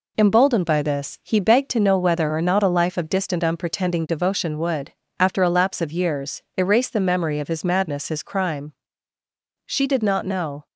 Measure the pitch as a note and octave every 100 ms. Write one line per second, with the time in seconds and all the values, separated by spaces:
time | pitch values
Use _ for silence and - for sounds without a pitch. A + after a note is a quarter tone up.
0 | _ - G#3 A3 C4+ A3+ E3+ D3+ D3 C#3+
1 | C#3+ - - G#3+ F#3+ B3 C4+ A#3 G3+ F#3+
2 | F3+ E3+ D#3 D#3 F3 G3 G3 F3 F3 F3+
3 | D#3+ F#3+ - F3 E3 E3 E3+ - F#3 E3+
4 | D#3+ D#3 F3+ G3 D#3+ D3+ E3+ D#3 C#3 _
5 | _ _ F#3 - F3+ F3 F#3+ - D#3 E3
6 | F3+ C#3+ C3+ - _ - F#3 A3 B3+ G#3+
7 | F#3 F3+ E3 D3 D3 E3 F3 F#3 F#3 C#3+
8 | - D#3+ - G3 F#3 C#3+ D3 _ _ _
9 | _ _ _ _ _ _ - - C4+ C4+
10 | G#3 F#3+ F3+ F#3 D#3+ C#3+ _